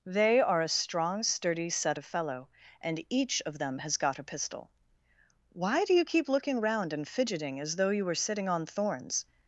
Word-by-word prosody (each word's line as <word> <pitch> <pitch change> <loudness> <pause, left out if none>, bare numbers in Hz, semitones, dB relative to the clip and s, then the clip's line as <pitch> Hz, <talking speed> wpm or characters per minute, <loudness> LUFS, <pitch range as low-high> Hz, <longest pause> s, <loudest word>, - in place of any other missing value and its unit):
They 215 +6 +5
are 165 - +4
a 165 - 0
strong, 170 +4 0
sturdy 170 -7 +1
set 155 -3 0
of 145 - -10
fellow.... 145 -7 -5 0.3
And 165 0 -4
each 250 -2 +1
of 155 -1 -7
them 135 -3 -4
has 155 +1 0
got 140 -3 0
a - - -11
pistol. - - -6 0.8
Why 190 - +1
do 395 -3 +3
you 350 -1 +7
keep 325 -2 +1
looking 275 -2 +1
round 215 -7 0
and 150 0 -4
fidgeting 155 - -2
as 150 +3 -3
though 190 +1 +2
you 200 0 0
were 170 -2 -1
sitting 205 +3 0
on 170 -3 0
thorns? 205 -4 -2
175 Hz, 195 wpm, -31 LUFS, 155-220 Hz, 0.8 s, you